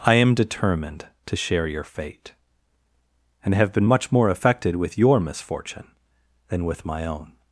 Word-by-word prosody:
I 115 - +6
am 120 +1 +6
determined 100 -9 -2 0.2
to - - -5
share 85 -3 -1
your 75 -1 -6
fate, - - -13 1.1
and 95 - +1
have 100 -1 +2
been 105 -1 +2
much 130 +5 +3
more 120 -5 +5
affected 95 -2 +1
with 85 -2 -4
your 125 +5 +6
misfortune 80 -4 -8 0.6
than 90 -1 -3
with 85 +3 -6
my 80 0 -6
own. 80 -1 -9
95 Hz, 160 wpm, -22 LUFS, 80-115 Hz, 1.1 s, I